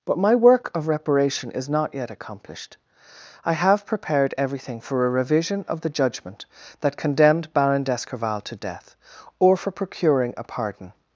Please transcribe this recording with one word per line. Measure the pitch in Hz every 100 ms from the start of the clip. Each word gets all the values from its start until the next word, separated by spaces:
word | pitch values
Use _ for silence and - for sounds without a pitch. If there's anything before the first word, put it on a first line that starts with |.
"But | - 170
my | 196
work | 240 240 247 -
of | 170 156
reparation | 151 - 139 139 - 123
is | 127 131
not | 151 151
yet | 139 123
accomplished. | 104 - 104 - 82 - - _ _ - - - -
I | -
have | 160 185 202
prepared | - 214 - 147 135 -
everything | 135 139 - 117
for | - 131
a | 123
revision | 127 131 156 165 202 -
of | 165
the | 160
judgment | 147 131 - 92 101 - - - -
that | 143 -
condemned | 147 143 151 160 156
Baron | 143 139 139
d'Escorval | 135 123 - 117 113 107
to | -
death, | 104 98 87 - _ _ - - _
or | 185 190
for | -
procuring | - 190 - 170 139 123 -
a |
pardon. | 117 - 107 - 90 _ _